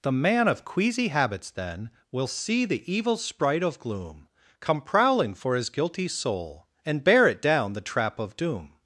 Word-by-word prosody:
The 135 - 0
man 195 - +3
of - - 0
queasy 235 +5 0
habits 135 - -1
then, 95 +4 -9 0.2
will 130 +1 -2
see 220 - 0
the - - -3
evil 225 +3 0
sprite 160 -7 -1
of 170 -8 -2
gloom, 85 -10 -10 0.3
Come 155 -2 0
prowling 205 - +3
for 125 +7 -2
his 120 -2 -1
guilty 165 +8 -3
soul, 85 - -5 0.2
and 150 -2 -2
bear 245 - +8
it - - 0
down 150 -9 +2
the 105 - -8
trap 105 +3 -2
of 105 -4 -7
doom. 95 - -5
140 Hz, 185 wpm, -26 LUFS, -, 0.3 s, bear